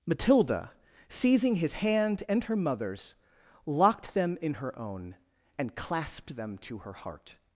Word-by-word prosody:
Matilda, 225 +8 +3 0.4
seizing 255 -2 +4
his 160 -5 -1
hand 215 -1 +1
and 215 +3 +1
her 225 - -1
mother's, 130 - -3 0.5
locked 185 +9 +3
them 180 -3 0
in 155 -3 -2
her 130 -2 -8
own, 95 -5 -10 0.4
and 135 -6 -5
clasped 165 -1 -6
them 110 -4 -9
to - - -11
her - - -13
heart. - - -14
170 Hz, 145 wpm, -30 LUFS, 130-215 Hz, 0.5 s, seizing